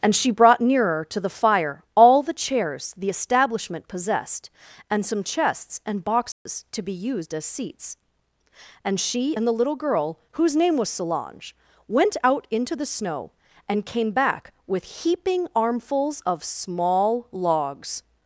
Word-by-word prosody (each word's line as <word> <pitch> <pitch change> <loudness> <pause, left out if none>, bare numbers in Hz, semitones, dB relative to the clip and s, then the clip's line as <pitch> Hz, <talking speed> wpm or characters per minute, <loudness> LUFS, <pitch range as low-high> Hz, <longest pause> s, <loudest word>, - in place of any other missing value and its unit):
And 210 0 +5
she 250 +6 +4
brought 235 +2 +8
nearer 235 -11 +2
to 210 - -3
the 195 -1 -3
fire 185 -9 +1
all 245 +6 +9
the 330 - -4
chairs 260 -8 -2
the 195 +2 -4
establishment 225 - 0
possessed 185 +3 -3 0.4
and 210 -1 0
some 205 0 +1
chests 315 - -1
and 205 -3 -5
boxes 235 +5 -3
to 220 - -5
be 195 0 -7
used 185 -4 -6
as 155 -1 -5
seats. 260 - -2 0.9
And 195 -1 -1
she 250 - -1
and 225 +2 -2
the 235 - +2
little 260 +6 0
girl, 165 - -2
whose 320 -1 +1
name 335 -1 +3
was 225 -6 0
Solange, 170 -3 -5 0.3
went 420 - +3
out 255 +2 +3
into 245 +8 -2
the 290 - -5
snow 170 - -2 0.4
and 205 0 -2
came 230 -2 -2
back 265 +5 0
with 185 -2 -6
heaping 360 +1 0
armfuls 240 +6 -1
of 175 -4 -2
small 190 +7 0
logs. 160 -6 -2
225 Hz, 155 wpm, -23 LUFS, 185-260 Hz, 0.9 s, all